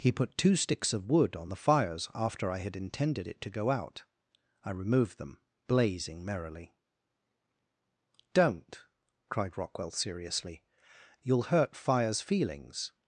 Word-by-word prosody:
He 125 - +5
put 130 0 -2
two 190 +1 +6
sticks 160 - +1
of 110 +2 -4
wood 160 -2 +5
on 85 +2 -10
the 95 - -7
fires 110 - +3
after 110 -3 -2
I 90 +1 -3
had 95 0 -7
intended 140 +11 -3
it - - -12
to - - -7
go 105 +4 -2
out. 135 -2 -3 0.6
I 100 - -6
removed 110 +6 +1
them, 70 0 -13 0.3
blazing 90 -9 +1
merrily. 85 -4 -8 1.6
"Don't" - - +2 0.4
cried - - -4
Rockwell - - -7
seriously, 85 -1 -4 0.6
"you'll 125 +2 +1
hurt 155 -6 +4
fire's 115 -5 +2
feelings." 70 - -3
105 Hz, 140 wpm, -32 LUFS, 85-130 Hz, 1.6 s, two